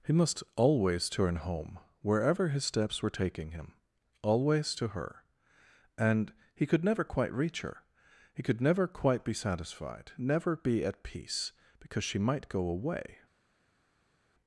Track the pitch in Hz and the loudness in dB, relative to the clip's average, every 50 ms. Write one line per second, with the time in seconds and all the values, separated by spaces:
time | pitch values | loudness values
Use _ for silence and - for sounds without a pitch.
0 | _ - 151 170 170 147 - - - _ _ - 117 139 156 123 95 92 87 87 | _ 4 4 4 4 4 0 -6 -10 _ _ 4 4 4 6 4 4 2 2 0
1 | - - - - 98 87 87 82 - 92 87 78 80 80 92 87 - _ _ _ | -2 -4 0 2 2 2 2 0 -2 -4 -4 -6 -6 -10 -12 -16 -18 _ _ _
2 | - 104 107 107 110 139 175 196 190 165 139 143 - - - 113 107 107 - - | 0 2 2 4 4 2 2 2 0 0 0 -2 -2 0 0 0 0 0 -2 -2
3 | - 107 - - 95 90 - - 80 78 82 82 73 - - _ _ _ _ _ | -2 -4 0 0 -2 -2 0 -4 -8 -8 -8 -10 -12 -14 -18 _ _ _ _ _
4 | _ _ _ _ - 107 110 123 135 147 151 151 147 - - - 127 107 - 87 | _ _ _ _ 2 2 4 4 4 2 2 2 0 -2 -4 -4 -4 -4 -4 -6
5 | 64 - - - _ _ _ _ _ _ _ _ - - _ _ _ _ _ - | -8 -8 -10 -16 _ _ _ _ _ _ _ _ -20 -20 _ _ _ _ _ 2
6 | 113 110 110 110 107 - - _ _ _ _ - 156 - 175 160 165 208 220 196 | 2 4 4 4 0 -2 -8 _ _ _ _ -2 2 2 2 2 4 2 0 0
7 | 156 - - 139 120 - - 120 156 170 - - - - - - _ _ _ _ | -2 -2 0 -2 -2 0 0 -2 -2 -2 -4 -6 -8 -8 -10 -12 _ _ _ _
8 | _ _ - - - _ _ - 131 - 120 113 123 147 180 196 185 175 - - | _ _ -20 -20 -20 _ _ -6 -2 -2 0 2 2 2 4 2 0 -2 -2 0
9 | - 139 127 113 - 117 107 - - 107 90 82 85 - - - 78 65 57 55 | 2 2 2 2 -2 -4 -6 -2 -2 -2 -2 -2 -4 -10 -10 -10 -10 -10 -10 -12
10 | - - - - 123 131 147 165 - 180 160 151 _ 127 117 104 - 98 - _ | -16 -18 -10 -6 -2 0 -2 0 0 -2 -4 0 _ 0 2 2 0 -2 -4 _
11 | - - - - - - - - - - _ _ _ _ _ _ - - - 113 | -14 -12 -12 -12 -10 -6 -6 -6 -6 -8 _ _ _ _ _ _ -18 -6 -4 -4
12 | - - - 98 101 117 143 143 - - - 98 90 87 85 90 113 160 175 - | -4 -2 0 0 2 2 0 -2 -6 -4 -4 -2 0 0 -2 -2 -4 -4 -6 -6
13 | - - - - _ _ _ _ _ _ _ _ _ _ _ _ _ _ _ _ | -8 -12 -18 -20 _ _ _ _ _ _ _ _ _ _ _ _ _ _ _ _
14 | _ _ _ _ _ _ _ _ _ | _ _ _ _ _ _ _ _ _